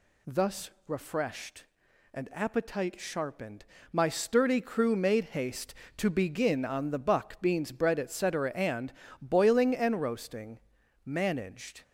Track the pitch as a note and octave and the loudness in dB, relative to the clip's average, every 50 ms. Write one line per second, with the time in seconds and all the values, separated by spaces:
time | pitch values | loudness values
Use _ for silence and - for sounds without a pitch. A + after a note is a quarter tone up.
0 | _ _ _ _ _ D3 B2+ F3 F#3+ G3+ G3 - - - _ _ _ - D#3 C3 | _ _ _ _ _ -4 0 0 0 0 -2 -8 -14 -14 _ _ _ -8 -8 -8
1 | - - - D#3 D3 B2+ - - - - _ - - _ _ _ _ _ _ _ | -6 -4 -2 -2 -2 -2 -6 -10 -14 -14 _ -20 -20 _ _ _ _ _ _ _
2 | _ _ - C3+ C3 - - E3+ G#3 A3 - A#3 A3+ - - G#3 F#3+ F3+ - - | _ _ -10 -10 -10 -8 -6 -4 -4 0 -2 -2 -4 -2 -4 -2 -2 -2 -4 -8
3 | - - - F3 D#3 C#3+ - - B2 G#2+ G#2 G2+ - _ - - - - - E3 | -12 -6 -4 -4 -4 -4 -6 -10 -12 -12 -12 -16 -18 _ -20 -20 -18 -4 2 2
4 | E3 D#3 - - - - - A#3 C4 B3+ B3+ A#3+ - - - A3+ A3+ A#3 A3 G3 | 2 2 0 -4 -6 4 4 4 6 6 2 2 0 -2 0 2 2 4 4 2
5 | F3+ F#3+ G#3 A3+ F#3+ - - D3+ B2+ B2+ - - - - - - - - _ - | 4 4 4 2 0 -2 -4 -4 -4 -4 -6 -8 -12 -14 -16 -20 -20 -20 _ 0
6 | - G#3 D#3+ G3 F#3 E3+ D3 F3 B3+ A3+ D#3 C3 C3 A#2 C3+ C#3 C#3+ D3 C#3+ C#3 | 0 2 2 2 0 0 2 2 2 2 4 2 0 -2 -2 -2 -2 -2 -4 -2
7 | B2+ G3+ G3+ C3+ - - - - - F3+ F3+ E3 D3 - C3 C3 D#3+ E3 E3 D3 | 2 2 2 2 0 -6 -10 -2 0 2 2 2 -2 -4 -2 2 2 2 2 2
8 | C3 - - - G3 F#3 E3 D3+ C#3 C3 - - F#3+ F3 B2+ A#2 B2+ C3 - - | -2 -6 -4 -2 -2 0 0 0 -2 -2 0 0 -2 0 -2 -2 -6 -8 -12 -16
9 | - - - - - B2+ E3+ F3+ G3 A3 A#3 B3 B3+ B3+ B3+ - A#3 A#3 A3+ F3+ | -20 -20 -18 -18 -6 2 4 6 6 8 6 6 4 4 2 2 0 0 0 0
10 | D3 A#2+ A#2 A2+ - - - A2+ G#2+ A2 A2+ - _ _ _ _ _ _ _ _ | -2 -2 -4 -6 -10 -12 -12 -12 -12 -12 -16 -18 _ _ _ _ _ _ _ _
11 | _ C3 C#3+ E3 F#3+ G3 D#3+ B2+ G2+ F2+ A2+ - - - - - - _ | _ -6 -2 0 0 0 0 -2 -6 -8 -12 -14 -16 -16 -16 -18 -20 _